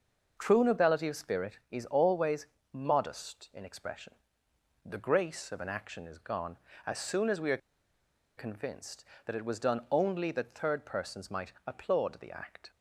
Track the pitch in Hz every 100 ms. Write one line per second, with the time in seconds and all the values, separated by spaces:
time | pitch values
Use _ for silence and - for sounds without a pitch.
0 | _ _ _ _ - 220 240 190 170 156
1 | 156 147 - 95 98 - _ 127 117 143
2 | 175 180 156 147 - _ _ 131 139 147
3 | 98 - - - - - 95 - 92 -
4 | - _ _ _ _ _ _ _ - 107
5 | 117 170 170 - - 98 90 104 - -
6 | 82 80 - 101 85 87 _ - - -
7 | - 185 220 185 156 135 _ _ _ _
8 | _ _ _ - 113 104 135 82 - -
9 | - - - 113 113 107 127 117 - 147
10 | 196 180 170 151 120 - 156 147 - 101
11 | 87 101 95 95 90 - - - - 180
12 | 101 - - - - - - _